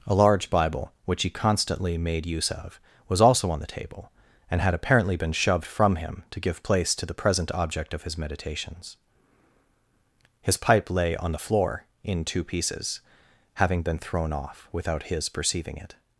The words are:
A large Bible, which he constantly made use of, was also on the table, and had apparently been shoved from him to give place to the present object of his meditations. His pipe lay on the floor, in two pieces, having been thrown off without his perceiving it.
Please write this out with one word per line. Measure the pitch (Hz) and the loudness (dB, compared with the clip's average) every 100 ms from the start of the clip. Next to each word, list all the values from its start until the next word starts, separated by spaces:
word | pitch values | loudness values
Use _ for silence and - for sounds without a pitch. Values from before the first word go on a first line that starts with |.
| - | 2
A | |
large | 98 104 101 - | 6 8 6 2
Bible, | 87 80 73 - _ | 2 2 -2 -10 _
which | - 90 | -4 -2
he | 92 | -2
constantly | - 110 104 - 92 92 82 | 0 2 2 0 -2 -2 -2
made | 85 82 85 | -2 -2 -2
use | 82 - | -4 -4
of, | - - - _ _ _ | -6 -12 -18 _ _ _
was | 92 | 8
also | 113 123 90 | 8 8 2
on | 80 | -2
the | - | -6
table, | - - 92 - _ _ _ _ | -10 -12 -14 -18 _ _ _ _
and | 90 | 2
had | 95 | 2
apparently | 85 - 127 98 85 | 0 4 4 4 0
been | 80 | -2
shoved | 80 - 90 - | 0 2 2 -2
from | - 104 87 | 2 2 2
him | 80 95 - | -4 -10 -12
to | - | -6
give | 92 85 | -4 -4
place | - 98 87 - | 0 0 0 -4
to | 87 | -6
the | |
present | - 104 90 85 | -2 0 0 -2
object | 87 80 80 76 | -2 -2 -4 -6
of | 80 | -8
his | 80 80 | -8 -6
meditations. | 76 73 76 76 - 80 - - _ _ _ _ _ _ _ _ _ _ _ _ _ _ | -8 -8 -8 -8 -10 -14 -18 -20 _ _ _ _ _ _ _ _ _ _ _ _ _ _
His | - - | -2 0
pipe | - 110 - | 4 4 4
lay | 92 85 82 | 0 0 -2
on | 87 | -4
the | 80 | -4
floor, | - 107 92 - _ _ | 0 0 0 -2 _ _
in | - 87 | -4 -4
two | 78 90 | -2 -4
pieces, | 80 87 - - - - _ _ _ _ _ | -4 -4 -4 -6 -8 -10 _ _ _ _ _
having | - 92 87 | 0 2 2
been | 82 80 | 0 -4
thrown | - 87 80 | -4 -2 -2
off | 73 69 - - | -4 -8 -14 -10
without | 85 85 78 | -6 -4 -4
his | - 80 - | -4 -6 -4
perceiving | - - 87 78 73 | -4 -4 -4 -6 -12
it. | 87 - _ | -14 -20 _